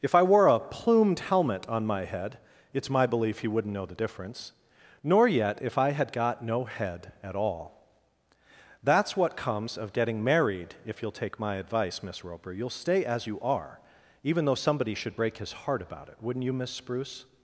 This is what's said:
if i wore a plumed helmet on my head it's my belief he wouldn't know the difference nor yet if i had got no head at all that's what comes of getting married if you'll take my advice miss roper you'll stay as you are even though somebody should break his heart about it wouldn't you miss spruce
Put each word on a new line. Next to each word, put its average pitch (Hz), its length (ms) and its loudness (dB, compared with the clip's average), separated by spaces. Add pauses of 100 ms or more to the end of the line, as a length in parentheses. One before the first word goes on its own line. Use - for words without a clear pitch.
if - 140 0
i 180 80 8
wore 196 240 8
a 120 120 8
plumed 220 600 2
helmet 143 500 0
on 113 160 0
my 98 200 0
head 95 340 -6 (340)
it's 135 160 -4
my 131 160 4
belief 113 340 0
he 120 80 -4
wouldn't 107 260 -2
know 98 120 -4
the 87 100 -14
difference 107 560 -6 (520)
nor 196 240 6
yet 110 340 2
if 127 160 -2
i 139 140 4
had 143 200 -2
got 120 320 -2
no 117 220 -2
head 92 460 -6 (100)
at 95 140 -10
all 95 500 -4 (1000)
that's 151 320 4
what 180 220 0
comes 113 400 -4
of 104 160 -8
getting 113 300 0
married 117 500 2 (120)
if - 180 -8
you'll 107 80 -4
take - 280 -8
my 104 180 -2
advice 95 440 -2
miss 92 220 -10
roper 87 280 -12
you'll 110 200 -6
stay 185 340 0
as 120 220 -2
you 104 140 -6
are 110 380 -2 (440)
even 160 220 2
though 135 100 4
somebody 123 400 0
should 101 200 -8
break 113 220 -2
his - 160 -10 (160)
heart 127 140 -2
about - 260 -14
it - 140 -20
wouldn't 123 240 -4
you 131 80 -2
miss 127 180 -6
spruce - 540 -10 (180)